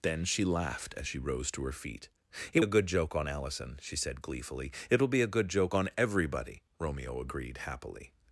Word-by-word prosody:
Then 80 Hz, +2 st, 0 dB
she 90 Hz, +3 st, +3 dB
laughed 85 Hz, -8 st, -1 dB
as -, -, -6 dB
she -, -, -3 dB
rose 65 Hz, +2 st, -2 dB
to 70 Hz, -, -5 dB
her 65 Hz, -, -3 dB
feet. -, -, -10 dB, 0.4 s
"It -, -, +8 dB
a 110 Hz, -, +6 dB
good 105 Hz, -2 st, +5 dB
joke 85 Hz, -3 st, +1 dB
on 75 Hz, -2 st, 0 dB
Allison," 70 Hz, -2 st, -5 dB
she -, -, -8 dB
said, -, -, -1 dB
gleefully. 65 Hz, +1 st, -7 dB, 0.2 s
"It'll 135 Hz, +2 st, +7 dB
be 125 Hz, -1 st, +5 dB
a 115 Hz, -, +1 dB
good 110 Hz, -4 st, +3 dB
joke 95 Hz, -1 st, +3 dB
on 95 Hz, -1 st, +3 dB
everybody," 100 Hz, -, +1 dB, 0.2 s
Romeo 65 Hz, -6 st, -4 dB
agreed, 65 Hz, -1 st, -7 dB
happily. -, -, -9 dB
80 Hz, 200 wpm, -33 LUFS, 65-95 Hz, 0.4 s, It